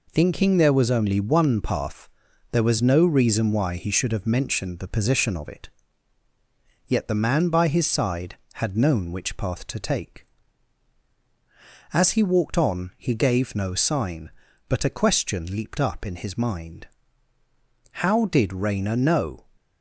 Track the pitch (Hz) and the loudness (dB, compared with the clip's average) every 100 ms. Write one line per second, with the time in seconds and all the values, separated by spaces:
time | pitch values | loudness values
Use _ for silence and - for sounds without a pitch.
0 | _ - 180 165 196 185 151 135 120 123 | _ 2 2 4 2 6 6 4 2 2
1 | 104 101 101 160 156 110 - 85 69 - | 2 0 2 2 4 0 0 -4 -4 -10
2 | - _ _ _ _ 120 113 110 123 143 | -20 _ _ _ _ 0 2 2 4 4
3 | 175 143 120 107 110 107 92 87 104 - | 4 4 2 2 2 0 -2 -4 -4 -2
4 | 120 110 110 120 143 - 92 87 95 117 | -2 -2 0 -2 -2 -4 -6 -8 -4 0
5 | 104 131 - 85 73 - - _ _ _ | 2 0 0 -4 -8 -14 -18 _ _ _
6 | _ _ _ _ _ _ _ _ _ 123 | _ _ _ _ _ _ _ _ _ -2
7 | - 107 113 143 175 165 170 165 - - | 0 0 2 2 2 2 2 2 0 -2
8 | 104 87 90 - _ - 110 98 143 123 | -2 -4 -8 -14 _ -6 -2 2 2 2
9 | 85 90 - - 92 87 - 107 - 131 | -2 -6 -8 -6 -4 -6 -8 -10 -4 -6
10 | - - _ _ _ _ _ _ _ _ | -6 -18 _ _ _ _ _ _ _ _
11 | _ _ _ _ _ _ - - - 151 | _ _ _ _ _ _ -20 -20 -4 0
12 | 185 220 196 180 160 - 131 90 90 _ | 2 2 2 2 2 0 0 0 -6 _
13 | - 113 135 123 131 110 95 92 - 147 | -4 0 2 2 0 -2 -4 -2 -2 -2
14 | 98 80 78 - _ _ _ 127 139 - | -2 -8 -14 -20 _ _ _ -2 -2 0
15 | 214 - - 95 85 101 107 - 131 - | 0 0 -2 -6 -4 -6 -6 -2 -2 -4
16 | 107 85 104 90 120 90 82 87 - _ | -8 -8 -8 -4 -4 -4 -10 -16 -20 _
17 | _ _ _ _ _ _ _ _ _ - | _ _ _ _ _ _ _ _ _ -4
18 | 175 220 214 143 95 92 104 101 98 117 | 0 0 2 2 0 -2 -2 -2 -2 0
19 | 135 165 82 - _ _ _ _ | 2 2 -2 -8 _ _ _ _